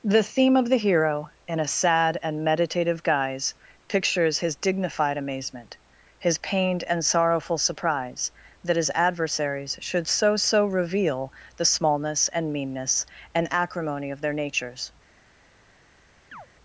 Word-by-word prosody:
The 220 +1 +4
theme 260 +5 +4
of 255 -2 +3
the 255 0 +3
Hero, 155 -7 +1 0.2
in 165 -1 -3
a 155 - -1
sad 165 +1 +3
and 155 -1 -4
meditative 170 +1 0
guise, 135 -2 0 0.3
pictures 175 -5 +2
his 165 -4 -2
dignified 180 -7 -1
amazement, 135 -4 -8 0.4
his 170 -2 +1
pained 185 -2 -1
and 170 -1 -1
sorrowful 165 +1 +2
surprise 145 -5 -1 0.3
that 175 -1 +1
his 165 - +2
adversaries 155 -5 0
should 175 -3 -3
so 210 -1 +3
so 210 0 +4
reveal 175 -8 -1 0.2
the 170 - +1
smallness 150 -2 +3
and 165 -2 -3
meanness 135 -3 -1 0.3
and 165 0 0
acrimony 160 -5 -2
of 140 +1 -10
their 150 -1 -1
natures. 130 -4 -4
165 Hz, 130 wpm, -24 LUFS, 145-175 Hz, 0.4 s, The